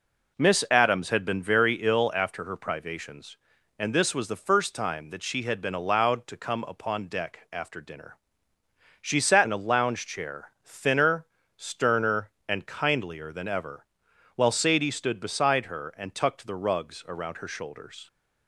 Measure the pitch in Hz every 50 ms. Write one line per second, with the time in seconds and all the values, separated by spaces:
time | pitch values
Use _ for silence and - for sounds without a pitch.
0 | _ _ _ _ _ _ _ - 139 185 196 - - - 127 120 120 110 98 92
1 | 85 - 117 107 92 98 98 95 87 98 110 110 117 117 117 - 110 110 110 117
2 | 117 113 - 95 95 92 - - 85 92 95 - - - 82 78 78 85 82 80
3 | - - 73 71 71 - - _ _ _ _ _ _ _ _ - 104 107 113 160
4 | 185 - - 139 113 101 107 - - - 196 202 190 - - - 110 92 80 78
5 | 78 76 87 92 - - - 131 113 120 113 98 90 98 92 90 87 95 104 110
6 | 113 120 123 120 120 - 104 - - - 117 117 110 - - - - 117 107 107
7 | 101 87 98 92 85 78 - - - _ - 87 80 - - 87 73 - 78 71
8 | 73 - - _ _ _ _ _ _ _ _ _ _ _ _ _ _ _ _ _
9 | - - 147 147 135 - 190 196 185 113 104 101 98 110 120 123 123 123 117 -
10 | - - - 101 82 73 71 73 - - _ _ _ - - - - 139 131 139
11 | 147 160 165 165 160 _ _ _ _ _ _ _ - - - _ 135 120 117 113
12 | 110 110 107 107 104 _ _ _ _ - 101 98 - - - - 147 147 151 131
13 | 98 85 82 78 78 78 78 90 90 104 101 92 80 76 71 71 _ _ _ _
14 | _ _ _ _ _ _ _ - 123 117 117 - - 165 160 156 147 147 131 -
15 | - 131 113 98 95 101 - - 147 139 139 131 110 - 87 78 71 78 - -
16 | 101 95 - - 147 139 - - - 113 98 90 95 104 95 85 80 76 - -
17 | - - 90 85 82 82 82 - - 92 - - 95 73 73 - 80 - - -
18 | - _ _ _ _ _ _ _ _